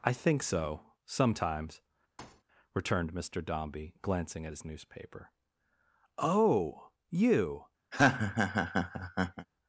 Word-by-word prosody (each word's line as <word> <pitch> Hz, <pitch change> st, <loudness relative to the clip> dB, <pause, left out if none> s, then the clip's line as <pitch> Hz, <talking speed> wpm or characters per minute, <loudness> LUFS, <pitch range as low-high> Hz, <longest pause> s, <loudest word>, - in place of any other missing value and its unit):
"I 120 Hz, -, +3 dB
think 145 Hz, +2 st, +2 dB
so, 80 Hz, -, -3 dB
sometimes," 80 Hz, -, 0 dB, 0.9 s
returned 85 Hz, -2 st, -1 dB
Mister 90 Hz, +1 st, -5 dB
Dombey, 80 Hz, 0 st, -6 dB
glancing 85 Hz, -4 st, -3 dB
at 80 Hz, -, -9 dB
his 75 Hz, +1 st, -11 dB
newspaper. 80 Hz, -1 st, -15 dB, 0.9 s
"Oh! 215 Hz, +3 st, +3 dB, 0.2 s
You! 185 Hz, -, +3 dB
85 Hz, 80 wpm, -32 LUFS, 80-120 Hz, 0.9 s, I